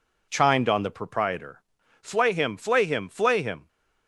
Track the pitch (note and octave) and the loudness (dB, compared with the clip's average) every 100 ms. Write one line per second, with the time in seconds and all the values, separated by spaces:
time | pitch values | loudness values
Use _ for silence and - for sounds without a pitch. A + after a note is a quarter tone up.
0 | _ _ _ - C#3 C3 A2+ G#2 G2 - | _ _ _ 2 4 4 2 0 -2 -8
1 | G2+ A#2 G2+ F2+ C#2 C#2 _ _ _ _ | -8 -4 -4 -4 -12 -20 _ _ _ _
2 | - G#3 A#3+ F3 D3+ G3+ G3+ B3 F#3 C3 | -6 0 0 0 -4 -4 0 0 2 -2
3 | F#2+ - A3+ A#3 B2 E2 D2 _ _ _ | -4 -2 0 0 -2 -8 _ _ _ _